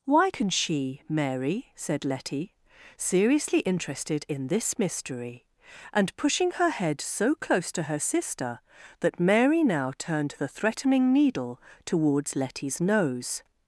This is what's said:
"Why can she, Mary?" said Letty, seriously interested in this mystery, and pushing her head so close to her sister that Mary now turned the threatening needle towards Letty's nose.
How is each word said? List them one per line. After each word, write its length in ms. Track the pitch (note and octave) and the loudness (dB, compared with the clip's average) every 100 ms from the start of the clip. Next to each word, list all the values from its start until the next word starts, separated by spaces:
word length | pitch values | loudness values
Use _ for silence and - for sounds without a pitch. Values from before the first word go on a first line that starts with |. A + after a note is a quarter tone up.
"Why 260 | - D4 F#4+ | 4 4 4
can 200 | - G3+ | 0 -2
she, 540 | - - D3+ C3 C3+ - | 0 0 -2 -2 -8 -2
Mary?" 640 | D#3 C#3 C3 C3 G3+ - | 0 0 0 -2 -2 -6
said 300 | - - F#3+ | -12 -4 -2
Letty, 500 | C#3 C3 - C#3 F3 _ _ - - - | -2 -4 -4 -6 -6 _ _ -20 -20 -8
seriously 640 | - F3+ G#3+ D4 - E4+ | 0 2 4 4 2 0
interested 640 | F#3+ F3+ - C3+ - D3+ - | 2 0 -2 -8 -4 -4 -4
in 180 | C#3+ C3 | -6 -2
this 320 | G#3 - - | -2 -2 -2
mystery, 680 | F#3 - - B2+ A#2+ A#2+ _ _ - - - | -2 -2 -8 -8 -10 -12 _ _ -20 -20 -4
and 240 | G#3 F#3+ - | 0 0 0
pushing 360 | C#4+ - F4+ | 0 2 0
her 180 | F4 E4+ | 2 0
head 300 | - E3+ D3 | 2 -2 -2
so 340 | - - A3 | -6 -2 0
close 380 | D#4 - G#3 - | 0 0 -2 0
to 120 | - | -6
her 140 | D#3 D#3 | -4 -4
sister 600 | - E4 - - B2 A#2+ _ - - - | -2 -2 -4 -6 -6 -8 _ -20 -20 -2
that 200 | E3+ - | -2 2
Mary 440 | F3 G#3+ C4 E4 | 4 4 4 4
now 280 | D4 D#3 C3 - | 2 2 -2 -6
turned 360 | - D#3 D3 - | -4 -2 -2 -4
the 100 | C#3 | -8
threatening 640 | - G#3 A3 C4+ C4 B3+ | -2 -2 0 0 2 4
needle 480 | C4+ C#4+ D3+ B2 B2 - - | 4 2 0 -8 -10 -18 -18
towards 520 | - F3 D3+ C#3+ D3 C3+ | -2 2 2 2 0 -4
Letty's 440 | C3 - C#3 - | -4 -6 -8 -2
nose. 600 | F3 G#3+ D#3 B2 B2 - _ _ | 2 2 2 -2 -8 -10 _ _